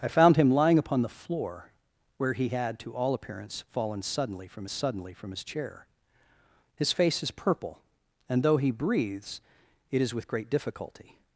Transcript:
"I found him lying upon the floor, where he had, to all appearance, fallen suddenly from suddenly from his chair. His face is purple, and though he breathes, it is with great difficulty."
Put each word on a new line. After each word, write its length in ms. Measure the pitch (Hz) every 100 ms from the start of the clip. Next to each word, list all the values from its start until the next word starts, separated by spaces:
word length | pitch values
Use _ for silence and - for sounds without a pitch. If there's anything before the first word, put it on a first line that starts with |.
"I 60 | 123
found 280 | - 170
him 160 | 156 135
lying 280 | 135 156 160
upon 220 | - 131
the 80 | 117
floor, 600 | - - 170 101 87 - _ _ _ _ _
where 160 | 131
he 160 | 120 123
had, 300 | 123 120 113
to 140 | 117
all 200 | 120 127
appearance, 500 | 127 - 101 104 - -
fallen 300 | 127 110 101
suddenly 460 | - - 127 95 92
from 180 | - 98
suddenly 480 | - 139 104 92
from 180 | 90 101
his 140 | 95
chair. 420 | - 156 127 - - _ _ _ _ _ _ _ _
His 180 | _ 151
face 300 | - 170 -
is 80 | -
purple, 500 | - - 165 87 - _ _ _ _ -
and 140 | 127
though 140 | 151 151
he 140 | 135
breathes, 680 | 113 156 226 107 98 - - _ _ _ _ _
it 100 | 131
is 120 | 127
with 140 | 120 -
great 220 | 117 113
difficulty." 680 | 143 - - 92 - - _ _